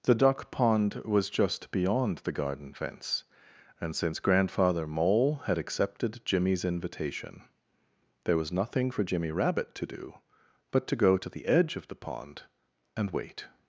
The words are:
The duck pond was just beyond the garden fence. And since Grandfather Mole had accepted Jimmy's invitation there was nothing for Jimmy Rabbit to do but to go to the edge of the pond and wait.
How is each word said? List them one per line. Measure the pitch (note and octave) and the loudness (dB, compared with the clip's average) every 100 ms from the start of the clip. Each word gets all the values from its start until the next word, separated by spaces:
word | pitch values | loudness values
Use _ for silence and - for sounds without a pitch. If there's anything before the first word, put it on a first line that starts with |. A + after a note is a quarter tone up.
The | - | 4
duck | A2+ C3+ C3 - | 6 6 2 -8
pond | - A#2+ A2 G#2 - | 2 4 4 2 -2
was | - G#2 F#2+ | 2 2 2
just | - G2 - - | 0 0 0 -4
beyond | G2 F2+ A#2 A#2+ E2+ | 0 2 2 0 -2
the | - | -4
garden | D2 C#2+ C#2 C#2+ | -2 -4 -4 -10
fence. | - D#2 - - - _ _ - - - _ | -8 -10 -8 -8 -8 _ _ -20 -20 -20 _
And | E2+ | -6
since | D#2+ E2+ D#2 | -2 -4 0
Grandfather | - F#2+ F#2+ - F#2 E2+ D#2 | 2 4 2 2 2 2 -2
Mole | D#2 E2+ G#2+ C#3 D3 | 0 2 2 2 -2
had | - E2 | -2 -2
accepted | D#2 - G2 _ G#2 - | -2 -4 -4 _ -6 -4
Jimmy's | - F#2 F#2 F#2 | -2 0 2 0
invitation | F2+ F2 F2 - D2+ - - - - _ _ _ _ _ _ _ | -2 -4 -6 -6 -6 -6 -12 -16 -20 _ _ _ _ _ _ _
there | - E2 | 0 2
was | D#2+ | 2
nothing | F2+ G#2+ B2+ B2+ | -2 0 0 0
for | A2+ | -2
Jimmy | F#2+ F2 E2 | -2 0 0
Rabbit | D#2+ C#3+ E3+ - - | 0 0 0 -4 -8
to | - | -8
do | C2+ C2+ - _ _ _ _ _ | -8 -12 -14 _ _ _ _ _
but | C3+ - | -2 -2
to | A2+ | 4
go | G2 F#2+ | 4 4
to | F#2+ | 0
the | D#2 - | -6 2
edge | C#3 D#3+ F#2 | 2 2 -4
of | - | -10
the | G2 | -12
pond | - A#1 C#2+ C#2+ - _ _ _ _ - | -10 -10 -12 -16 -20 _ _ _ _ -4
and | G2 | -2
wait. | D#2+ A#1 - - _ | -2 -6 -14 -18 _